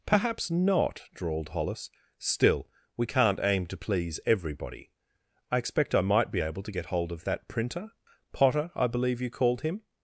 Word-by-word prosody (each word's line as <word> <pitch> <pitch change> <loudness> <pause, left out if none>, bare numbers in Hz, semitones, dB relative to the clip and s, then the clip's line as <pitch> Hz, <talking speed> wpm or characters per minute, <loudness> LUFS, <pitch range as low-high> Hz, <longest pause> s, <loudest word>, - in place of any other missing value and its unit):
"Perhaps 210 0 +2
not," 180 +3 +2
drawled 80 -2 -4
Hollis; 80 -1 -4 0.3
"still, - - +3 0.3
we 120 - +1
can't 115 -5 +3
aim 100 -3 +2
to - - -7
please 85 -6 -2
everybody. 85 -10 -1 0.6
I - - +3
expect - - 0
I - - +6
might 100 +5 +3
be 95 - 0
able 80 +3 -2
to 105 - -7
get 95 -4 -5
hold 85 -1 -2
of 85 0 -10
that - - -3
printer 170 - -4 0.4
Potter 150 +5 +3
I 125 - +2
believe 125 +1 -1
you 125 -1 -2
called 125 -1 +1
him?" 180 +8 -3
115 Hz, 175 wpm, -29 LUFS, 85-135 Hz, 0.6 s, I